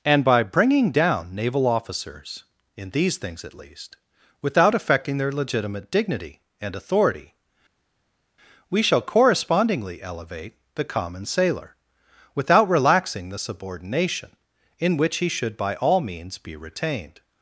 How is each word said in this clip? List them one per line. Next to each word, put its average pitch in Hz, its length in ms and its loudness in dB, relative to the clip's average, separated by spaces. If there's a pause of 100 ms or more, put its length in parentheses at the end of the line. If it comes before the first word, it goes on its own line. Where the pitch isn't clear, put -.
And 147 220 4
by 123 160 6
bringing 220 500 2
down 110 440 0
naval 123 320 0
officers, 87 760 -4 (320)
in 98 140 -12
these 160 280 0
things 85 280 -10
at 80 80 -14
least, 76 440 -20 (440)
without 170 320 6
affecting 139 440 0
their 139 140 -2
legitimate 107 600 -4
dignity 131 500 -2 (180)
and 98 160 -6
authority, 120 600 0 (1400)
we 202 100 2
shall 160 220 2
correspondingly 185 960 2
elevate 85 540 -10 (200)
the 135 100 -4
common 92 420 -6
sailor, 165 500 -2 (580)
without 180 340 4
relaxing 143 640 2
the 98 80 -10
subordination, 95 920 -6 (460)
in 170 200 0
which 156 200 0
he 175 120 -2
should 113 260 -6
by 101 200 -4
all 170 260 2
means 90 360 -10
be 80 180 -14
retained. 80 680 -10 (200)